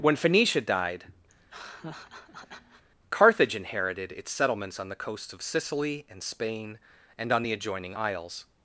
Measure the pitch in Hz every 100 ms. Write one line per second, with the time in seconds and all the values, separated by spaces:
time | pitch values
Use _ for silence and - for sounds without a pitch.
0 | 151 147 170 190 233 151 110 95 90 90
1 | - - _ _ _ - - - 160 -
2 | - - - - - - - - _ _
3 | _ - 220 220 127 110 92 104 92 92
4 | 92 92 - - 135 104 98 - 95 98
5 | - 107 - 92 - 160 - 147 147 147
6 | - 95 - - 110 113 107 110 _ -
7 | _ - 113 117 117 107 107 95 92 98
8 | 107 92 85 - - _